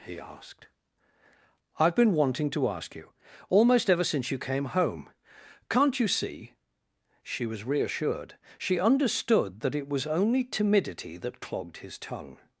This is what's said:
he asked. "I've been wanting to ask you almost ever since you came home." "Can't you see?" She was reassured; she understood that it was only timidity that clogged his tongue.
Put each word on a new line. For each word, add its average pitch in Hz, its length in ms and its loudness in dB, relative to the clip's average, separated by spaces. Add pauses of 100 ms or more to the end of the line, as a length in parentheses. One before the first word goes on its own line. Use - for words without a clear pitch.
he 87 140 -10
asked. - 480 -16 (1120)
"I've 170 160 4
been 233 180 6
wanting 147 380 2
to 139 160 0
ask 90 280 -6
you - 180 -16 (360)
almost 233 400 4
ever 175 140 4
since 139 280 -2
you 135 60 -2
came 135 280 -2
home." 120 440 -2 (600)
"Can't 262 300 2
you 226 80 2
see?" 82 460 -6 (720)
She - 220 -6
was 110 180 -6
reassured; 120 720 -2 (200)
she - 220 0
understood 196 840 2
that 131 140 -2
it 143 120 -4
was 143 200 -2
only 214 360 2
timidity 196 760 0
that 95 220 -6
clogged 90 380 -8
his 95 200 -14
tongue. 87 420 -10 (200)